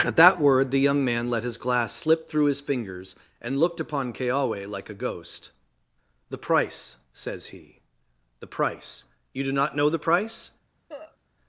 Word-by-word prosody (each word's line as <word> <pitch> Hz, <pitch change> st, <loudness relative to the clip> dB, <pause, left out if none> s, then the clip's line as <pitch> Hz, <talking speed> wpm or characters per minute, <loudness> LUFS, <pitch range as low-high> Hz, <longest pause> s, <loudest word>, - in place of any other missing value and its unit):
At -, -, -2 dB
that 175 Hz, +1 st, +8 dB
word 135 Hz, -2 st, +4 dB
the 135 Hz, -, +3 dB
young 140 Hz, 0 st, +3 dB
man 120 Hz, -1 st, 0 dB
let 120 Hz, -2 st, -1 dB
his 120 Hz, -1 st, -2 dB
glass 120 Hz, -3 st, +1 dB
slip 160 Hz, +1 st, +3 dB
through 150 Hz, -1 st, +2 dB
his 140 Hz, -1 st, +2 dB
fingers, 95 Hz, -10 st, -5 dB, 0.2 s
and 135 Hz, +4 st, -3 dB
looked 170 Hz, +2 st, +2 dB
upon 140 Hz, -6 st, -3 dB
Keawe 125 Hz, -6 st, -1 dB
like 100 Hz, 0 st, -8 dB
a 105 Hz, -, -9 dB
ghost. -, -, -6 dB, 0.8 s
"The -, -, -7 dB
price," -, -, +1 dB, 0.2 s
says -, -, -5 dB
he; -, -, -17 dB, 0.6 s
"the -, -, -13 dB
price! -, -, -2 dB, 0.3 s
You 135 Hz, -, -4 dB
do 135 Hz, -, -2 dB
not 140 Hz, +2 st, 0 dB
know 145 Hz, +1 st, +3 dB
the 165 Hz, -, -1 dB
price?" 190 Hz, +9 st, 0 dB
135 Hz, 165 wpm, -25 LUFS, 120-150 Hz, 0.8 s, that